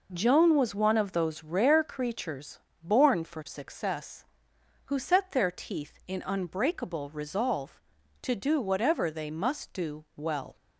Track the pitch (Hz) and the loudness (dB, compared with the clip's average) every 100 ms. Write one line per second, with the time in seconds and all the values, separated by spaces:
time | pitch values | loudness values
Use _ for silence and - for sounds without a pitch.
0 | _ 175 220 285 339 302 233 202 214 220 | _ 0 4 6 6 6 2 2 2 2
1 | 202 175 160 156 156 175 254 311 311 - | 2 0 0 -2 -4 2 4 4 2 -2
2 | 240 226 - 139 151 - _ _ 165 220 | -4 -2 -6 -8 -10 -20 _ _ 0 4
3 | 285 190 160 - 151 - - - 202 151 | 6 4 -2 -10 -10 -12 -12 -6 -4 -4
4 | - - _ _ _ _ _ _ - 277 | -8 -20 _ _ _ _ _ _ -6 -4
5 | - 370 381 269 185 - - 180 143 - | 2 2 2 0 0 -2 -6 -6 -6 -14
6 | - 190 - 196 175 185 262 330 196 160 | -8 -6 -4 -4 -4 -2 -2 -2 -6 -6
7 | 143 151 151 190 254 165 135 _ _ _ | -6 -8 -4 -2 0 -2 -4 _ _ _
8 | _ _ - 220 269 311 190 190 247 311 | _ _ -4 -2 0 0 0 0 2 2
9 | 170 160 151 156 208 294 - - 160 151 | 0 -2 -6 -2 -2 -4 -8 -6 -4 -6
10 | 156 - 156 147 127 - _ | -14 -8 -4 -4 -6 -16 _